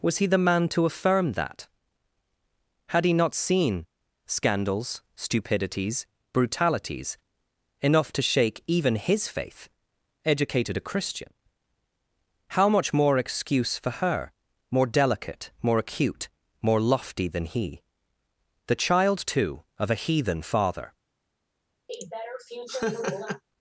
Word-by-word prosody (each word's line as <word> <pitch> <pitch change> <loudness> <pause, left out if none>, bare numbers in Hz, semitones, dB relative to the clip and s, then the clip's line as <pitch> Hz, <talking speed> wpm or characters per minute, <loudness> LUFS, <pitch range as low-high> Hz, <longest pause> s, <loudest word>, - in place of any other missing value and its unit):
Was 170 - +1
he 200 - +3
the 190 -1 +4
man 175 -2 +4
to 165 +1 +2
affirm 185 -1 +2
that? - - -6 1.2
Had 170 +1 +2
he 175 - +5
not 170 -1 +3
seen 145 - +1 0.4
scandals, 100 +3 -1
stupidities, 100 0 -2 0.3
brutalities, 125 - 0 0.6
enough 155 +2 +4
to 140 - -1
shake 115 -3 +2
even 165 -9 +2
his 205 - +1
faith, - - -9 0.6
educated 145 -5 +1
a - - -5
Christian? 200 -1 -4 1.2
How 195 +1 +4
much 200 -7 +2
more 145 -2 +5
excuse 125 -1 0
for - - -3
her, - - -2 0.4
more 130 +1 +3
delicate, 135 +2 0
more 115 -1 +3
acute, 110 - -2 0.3
more 110 0 +3
lofty 115 -6 0
than 85 -2 -4
he; 80 - -5 0.9
the - - +3
child, 185 +2 +3
too - - -1 0.2
of - - -2
a - - +4
heathen 110 - -1
father? - - -1
140 Hz, 110 wpm, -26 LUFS, 110-170 Hz, 1.2 s, he